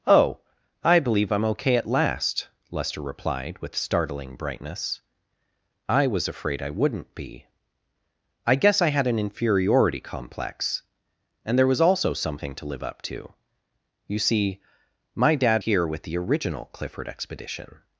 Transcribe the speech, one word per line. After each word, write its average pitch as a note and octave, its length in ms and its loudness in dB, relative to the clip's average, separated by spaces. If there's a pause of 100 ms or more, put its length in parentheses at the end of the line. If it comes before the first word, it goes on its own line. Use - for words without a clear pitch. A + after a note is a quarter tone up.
"Oh, G2+ 320 6 (440)
I F3 160 6
believe G#2+ 320 2
I'm G#2 140 2
okay A2+ 300 2
at A#2+ 100 0
last," A2+ 640 -2 (240)
Lester D#2 300 -4
replied C#2 580 -4
with - 160 -8
startling C#2+ 600 -2
brightness. D2 680 -8 (880)
"I C3+ 200 2
was G2+ 200 -2
afraid D2 320 -4
I C#2+ 120 -4
wouldn't G#2 420 -2
be. B1 320 -10 (1000)
I B2 80 6
guess G3 260 4
I E3 80 4
had C#3+ 160 0
an A#2+ 140 0
inferiority G2+ 800 2
complex, - 840 -8 (640)
and A#2 120 0
there C3 100 4
was C3+ 140 2
also E3 340 2
something D2 400 -6
to E2 100 -12
live C#2+ 160 -6
up - 220 -8
to. - 300 -10 (760)
You G#2 120 -2
see, G2+ 400 0 (540)
my C#3 220 2
dad A2+ 280 2
here G2 280 0
with D#2 180 -4
the E2 120 -6
original F2+ 560 -2
Clifford - 360 -8
expedition. - 760 -12 (180)